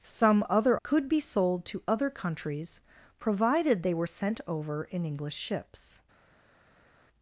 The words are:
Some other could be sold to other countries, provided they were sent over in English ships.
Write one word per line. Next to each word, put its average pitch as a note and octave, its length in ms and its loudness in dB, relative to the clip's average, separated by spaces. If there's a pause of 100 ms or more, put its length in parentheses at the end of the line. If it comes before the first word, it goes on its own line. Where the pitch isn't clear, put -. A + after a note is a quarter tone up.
Some G#3+ 460 4
other A3 320 4
could C#4+ 260 0
be D4+ 140 2
sold F3+ 440 0
to - 220 -6
other A3+ 220 0
countries, D#3+ 720 -6 (380)
provided A3+ 640 2
they F3+ 100 2
were E3 140 0
sent G3+ 420 -4
over D3+ 360 -4
in F3 200 -4
English D3 320 -6
ships. - 680 -8 (1200)